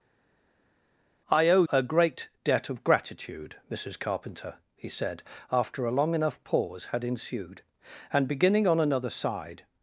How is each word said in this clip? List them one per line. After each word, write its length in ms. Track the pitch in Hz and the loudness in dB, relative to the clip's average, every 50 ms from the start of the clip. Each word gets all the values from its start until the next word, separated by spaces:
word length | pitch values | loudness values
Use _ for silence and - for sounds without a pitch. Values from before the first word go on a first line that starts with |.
| _ _ _ _ _ _ _ _ _ _ _ _ _ _ _ _ _ _ _ _ _ _ _ _ _ - | _ _ _ _ _ _ _ _ _ _ _ _ _ _ _ _ _ _ _ _ _ _ _ _ _ 2
"I 180 | 151 156 165 165 | 2 4 6 6
owe 140 | 180 190 175 - | 6 6 4 4
a 100 | - 135 | 4 2
great 460 | 131 120 151 165 170 165 - - - - _ _ _ | 2 4 4 4 4 4 0 -8 -16 -16 _ _ _
debt 240 | 147 131 117 - - | 2 2 2 0 -4
of 160 | 131 113 _ | -8 -4 _
gratitude, 720 | - 156 107 - - 87 - - - 85 80 78 76 - - _ _ | 2 2 2 2 -8 -14 -12 -12 -12 -10 -10 -12 -12 -14 -20 _ _
Missus 260 | 117 - - - - | -8 -6 -6 -10 -10
Carpenter," 600 | - - 110 98 - - - 95 - - 92 - _ _ _ _ | -6 -4 -4 -4 -4 -6 -10 -12 -10 -12 -12 -12 _ _ _ _
he 140 | _ - - | _ -12 -10
said 320 | - - - 92 90 87 - - - - - _ | -6 -4 -4 -4 -4 -8 -14 -20 -20 -20 -6 _
after 360 | - 123 120 - - - 123 | 0 0 0 -2 -4 -4 -2
a 60 | 117 | 0
long 220 | 123 135 147 165 165 | 0 0 0 0 0
enough 300 | 160 156 151 - _ _ | 0 0 -2 -4 _ _
pause 480 | - - 139 104 85 90 92 - - | 0 0 0 0 -2 -6 -12 -8 -4
had 120 | - 120 120 | -4 -4 -2
ensued, 580 | 120 123 117 - - 131 110 90 85 95 - _ _ _ _ _ - - - - - | -2 -4 -4 -6 -8 -6 -8 -8 -10 -14 -20 _ _ _ _ _ -20 -20 -20 -10 -2
and 160 | - 143 139 131 | 0 0 0 0
beginning 380 | 147 135 175 185 202 214 208 | 2 2 4 4 4 4 4
on 140 | 185 165 165 | 4 2 2
another 300 | 156 147 139 131 120 117 | 2 2 0 0 -2 -4
side. 540 | - - - 127 107 92 80 85 87 - - _ _ _ | -6 -4 -4 -4 -4 -4 -8 -12 -14 -16 -20 _ _ _